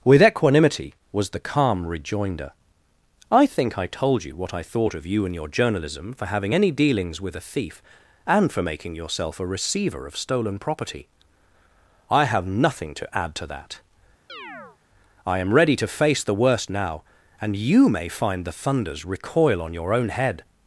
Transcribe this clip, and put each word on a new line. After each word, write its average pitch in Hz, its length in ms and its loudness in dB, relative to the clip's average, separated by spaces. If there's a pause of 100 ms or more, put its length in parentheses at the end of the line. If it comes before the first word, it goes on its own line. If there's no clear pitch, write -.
"With 139 200 10
equanimity," 151 720 4 (160)
was 98 180 0
the - 100 -8
calm 117 460 0
rejoinder. 85 680 -6 (760)
"I 269 160 8
think 127 320 -2
I 92 80 -2
told 131 380 0
you 71 120 -12
what 87 160 -8
I 87 120 -6
thought 110 320 -2
of 78 100 -12
you 98 220 0
and 90 80 -6
your 78 120 -8
journalism 85 680 -2
for - 120 -8
having 101 300 -2
any 190 180 2
dealings 107 480 0
with 92 160 -8
a 85 60 -10
thief - 420 -8 (420)
and 196 240 4
for 92 140 -2
making 82 320 -6
yourself 80 460 -6
a 92 60 -4
receiver 95 600 -4
of 71 100 -14
stolen 113 440 -4
property. - 480 -8 (1000)
I 139 160 4
have 104 200 0
nothing 95 480 0
to - 240 -8
add 82 180 -4
to 82 120 -10
that. 73 320 -14 (1500)
I 92 120 0
am 95 140 0
ready 151 240 4
to 110 100 -2
face 151 360 0
the 104 120 0
worst 117 360 0
now 92 320 -6 (360)
and 107 160 -4
you 160 320 6
may 87 220 0
find 95 340 -2
the 85 80 -6
thunders 85 540 -4
recoil 98 560 0
on 82 140 -8
your 85 180 -2
own 120 160 0
head." 113 340 -4 (240)